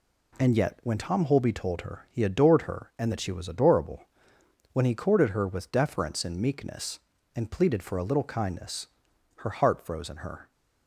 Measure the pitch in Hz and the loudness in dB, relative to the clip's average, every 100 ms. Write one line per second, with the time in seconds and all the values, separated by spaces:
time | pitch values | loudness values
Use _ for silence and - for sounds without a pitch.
0 | _ _ _ - 131 110 95 - 120 107 | _ _ _ 2 4 4 2 -2 -4 -4
1 | - 190 143 143 123 107 92 87 - - | -2 -2 4 4 4 -2 -4 -6 -8 -14
2 | - - 101 95 151 165 - - - - | -10 -2 -2 6 6 6 4 -10 -12 -6
3 | 117 104 - 90 87 87 147 113 71 - | -4 -4 -6 -6 -8 2 4 4 0 -12
4 | - _ _ _ _ _ _ 131 123 113 | -18 _ _ _ _ _ _ 0 0 0
5 | - 208 127 104 98 92 - 123 147 - | 0 2 2 2 -2 -4 -2 0 0 -2
6 | 80 - 87 87 123 139 - - - - | -4 -4 -6 -2 -2 -4 -12 -10 -12 -12
7 | _ _ _ - 107 - 180 107 - 92 | _ _ _ -8 -8 0 0 0 -4 -6
8 | 92 143 - - 101 87 - - - _ | -2 -2 -2 -4 -4 -4 -10 -12 -12 _
9 | _ _ _ - - - 135 - - 80 | _ _ _ -8 -8 2 2 2 -6 -8
10 | 73 76 - - - _ _ _ | -8 -10 -12 -12 -18 _ _ _